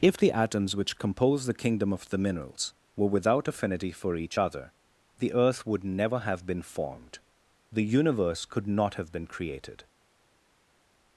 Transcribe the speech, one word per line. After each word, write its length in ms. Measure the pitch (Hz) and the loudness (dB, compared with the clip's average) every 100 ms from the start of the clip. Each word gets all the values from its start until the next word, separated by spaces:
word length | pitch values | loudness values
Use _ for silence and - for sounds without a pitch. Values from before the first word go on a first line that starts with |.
If 160 | 175 - | 6 6
the 140 | 202 | 2
atoms 440 | 113 113 107 98 | 4 2 2 0
which 220 | 101 98 - | 0 -4 -2
compose 480 | 107 92 127 143 | -4 2 4 4
the 80 | 127 | 0
kingdom 400 | 113 120 110 101 | -2 0 2 0
of 160 | 95 - | -2 -4
the 80 | 95 | 0
minerals 560 | 98 87 65 - - _ _ | 0 -2 -8 -8 -8 _ _
were 140 | - 101 | -2 2
without 380 | 98 98 135 147 | 4 4 2 0
affinity 440 | - 101 90 92 | -4 -2 -2 -4
for 240 | 85 95 | -4 -2
each 240 | 85 82 - | -2 -2 0
other 360 | 90 73 64 _ _ _ _ _ | 0 -2 -14 _ _ _ _ _
the 140 | 123 | 0
earth 340 | 123 123 127 110 | 4 2 2 -2
would 160 | 104 | -2
never 360 | 95 95 110 123 | -2 0 0 0
have 280 | 107 90 90 | -2 -4 -4
been 160 | 90 | -6
formed, 560 | - - 73 62 60 - _ _ _ _ _ | -6 -6 -6 -8 -18 -20 _ _ _ _ _
the 100 | 110 | -2
universe 640 | 107 127 160 117 87 82 | 2 4 4 2 0 -2
could 240 | - - 104 | -4 -6 0
not 260 | 101 101 | 2 2
have 160 | - 82 | -2 -8
been 160 | 85 82 | -8 -10
created. 560 | - 85 67 - - - _ _ _ _ _ _ _ _ _ _ _ _ | -8 -8 -8 -12 -20 -20 _ _ _ _ _ _ _ _ _ _ _ _